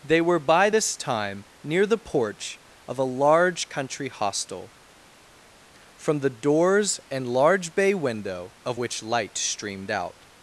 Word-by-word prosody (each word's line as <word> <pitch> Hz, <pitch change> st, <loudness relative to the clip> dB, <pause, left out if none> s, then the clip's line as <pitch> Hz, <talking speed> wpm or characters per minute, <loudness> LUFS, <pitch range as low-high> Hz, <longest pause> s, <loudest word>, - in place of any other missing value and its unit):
They 160 Hz, +3 st, +4 dB
were 175 Hz, +1 st, +3 dB
by 165 Hz, +7 st, +5 dB
this 220 Hz, -1 st, +2 dB
time 105 Hz, -6 st, -4 dB, 0.2 s
near 175 Hz, +7 st, +2 dB
the 230 Hz, +2 st, +2 dB
porch -, -, -4 dB, 0.3 s
of 135 Hz, -, -9 dB
a 130 Hz, -1 st, -1 dB
large 160 Hz, +6 st, +4 dB
country 135 Hz, -1 st, -7 dB
hostel, 100 Hz, -4 st, -5 dB, 1.2 s
from 155 Hz, -3 st, -2 dB
the 140 Hz, -, +1 dB
doors 175 Hz, -, +2 dB
and 130 Hz, -2 st, -5 dB
large 165 Hz, +8 st, +3 dB
bay 195 Hz, 0 st, +4 dB
window 100 Hz, -, -5 dB
of 125 Hz, -1 st, -5 dB
which 120 Hz, -2 st, -4 dB
light 120 Hz, +2 st, -2 dB
streamed 95 Hz, -2 st, -3 dB
out. -, -, -5 dB
145 Hz, 145 wpm, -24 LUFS, 120-175 Hz, 1.2 s, by